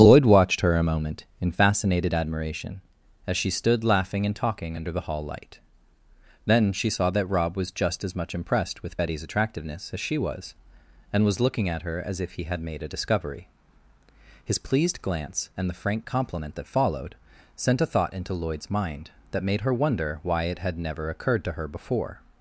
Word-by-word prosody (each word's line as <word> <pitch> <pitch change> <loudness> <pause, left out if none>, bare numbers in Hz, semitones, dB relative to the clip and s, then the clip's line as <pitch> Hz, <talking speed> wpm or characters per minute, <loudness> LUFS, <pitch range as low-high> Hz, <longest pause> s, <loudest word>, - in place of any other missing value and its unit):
Lloyd 130 +6 +13
watched 100 -5 +8
her 85 -2 +5
a 85 - +3
moment 80 -1 -2
in 90 - 0
fascinated 95 -2 +4
admiration, 80 +4 -3 0.5
as 90 - 0
she 95 0 +1
stood 115 +5 +2
laughing 100 -2 +2
and 105 0 0
talking 105 -9 -3
under 80 +1 -6
the 90 -2 -4
hall 75 -1 -3
light. 75 - -11 0.9
Then 110 -2 +5
she 105 +4 0
saw 90 -2 +2
that 100 0 0
Rob 90 -1 0
was 95 -1 -1
just 90 -1 -1
as 95 -2 -5
much 85 -2 -5
impressed 85 -1 -1
with - - -10
Betty's 80 -3 -2
attractiveness 80 -6 -3
as - - -5
she - - -1
was, - - -4 0.6
and 105 +1 +4
was 105 +1 +2
looking 125 -5 +2
at 80 -2 -2
her 85 +1 -4
as 95 +1 -5
if 90 -1 -4
he 90 - -6
had 85 +1 -4
made 80 -3 -7
a - - -6
discovery. - - -2 1.0
His - - +1
pleased 160 +7 +1
glance 80 -6 -3
and 90 0 -2
the 90 0 -6
frank 105 +2 -2
compliment 85 - -4
that - - -8
followed - - 0 0.4
sent 125 +3 +2
a 165 - +4
thought 90 -8 +1
into 95 0 -6
Lloyd's 80 -3 -5
mind 85 -7 -3 0.2
that 95 - -2
made 100 +2 0
her 130 - +2
wonder 110 - 0
why 85 -1 0
it 85 +1 -3
had 90 -2 -3
never 80 -1 -5
occurred 80 - 0
to - - -3
her 80 - -6
before. 75 - -4
90 Hz, 195 wpm, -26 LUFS, 80-100 Hz, 1.0 s, Lloyd